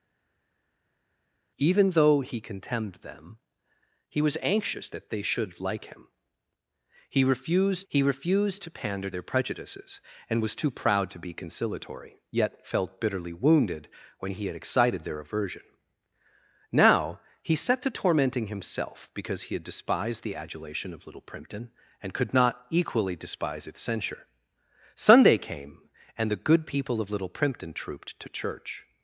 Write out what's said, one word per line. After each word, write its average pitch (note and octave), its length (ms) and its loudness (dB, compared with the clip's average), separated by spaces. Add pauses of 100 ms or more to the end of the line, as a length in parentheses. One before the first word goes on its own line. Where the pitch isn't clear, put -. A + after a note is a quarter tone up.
(1600)
Even F#3 320 4
though D3+ 300 6
he B2 200 -6
contemned G#2 560 -6
them, D#2 420 -16 (680)
he D3 140 -2
was D3+ 200 0
anxious C#3 480 -2
that - 220 -10
they G#2 120 -4
should G2 380 -4
like F#2+ 240 -4
him. - 240 -18 (1000)
He C3+ 160 4
refused F3 640 0
he C#3+ 160 2
refused F3+ 600 0
to - 80 -10
pander G2 400 -4
their F2+ 120 -6
prejudices, - 760 -4 (300)
and A2+ 120 2
was A2 140 -2
too C#3 160 0
proud G2+ 400 0
to - 80 -14
be E2+ 140 -8
conciliatory; E2+ 1000 -8
yet A2+ 340 -2
felt - 360 -2
bitterly F2+ 320 -2
wounded G2 560 2 (320)
when G2 100 -4
he F#2+ 160 -4
had E2+ 80 -4
excited G#2 480 2
their D#2+ 160 -4
aversion. G2+ 440 -4 (1080)
Now A#2+ 480 4 (240)
he D#3+ 140 2
set - 260 0
to C4 80 0
tormenting C#3 560 2
himself - 680 -8
because G2 300 -4
he G2 140 -6
had E2 80 -6
despised F#2+ 580 -4
the G2 140 -6
adulation D#2 560 -8
of - 140 -14
Little D#2+ 140 -14
Primpton, G#2 500 -12 (300)
and G2 140 -8
could B2 180 0
not B2 380 2
equally A2 460 0
despise D#2 500 -6
its D2+ 140 -8
censure. - 460 -4 (680)
Sunday G#3+ 420 10
came, D2 440 -10 (360)
and A2 140 0
the G2+ 140 -2
good D#3+ 200 4
people B2+ 360 -2
of G2 100 -6
Little G2 180 -2
Primpton F#2+ 460 -4
trooped - 460 -10
to - 80 -12
church. - 560 -8 (200)